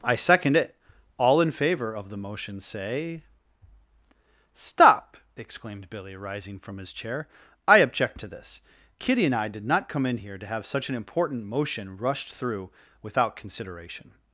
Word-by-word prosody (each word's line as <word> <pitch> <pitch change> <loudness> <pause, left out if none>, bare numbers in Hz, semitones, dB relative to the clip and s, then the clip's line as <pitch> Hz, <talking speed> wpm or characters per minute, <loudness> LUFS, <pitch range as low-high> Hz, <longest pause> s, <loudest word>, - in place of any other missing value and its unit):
I 125 - +3
second 175 +1 +5
it. 165 - +2 0.4
All 130 +4 +6
in 165 -2 +3
favor 145 -7 -1
of 100 -2 -11
the 105 - -11
motion 100 0 -9
say" 125 - -6 1.3
"Stop!" - - +6 0.2
exclaimed 100 -5 -12
Billy, 95 -3 -12
rising 100 0 -10
from 95 +1 -14
his 95 -2 -10
chair. - - -7 0.4
"I - - +11
object - - +3
to - - -10
this! - - -13 0.4
Kitty 255 -1 +2
and 130 - +1
I 110 -1 -1
did 105 0 -11
not 125 - +1
come 135 -3 -2
in 125 -1 -2
here 100 -3 -12
to 105 - -13
have 110 -1 -6
such 140 +5 -3
an 130 - -4
important 120 +2 -3
motion 110 -5 -4
rushed 135 +5 -3
through 105 -7 -6 0.3
without - - -1
consideration. 85 -2 -11
110 Hz, 165 wpm, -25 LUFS, 100-140 Hz, 1.3 s, I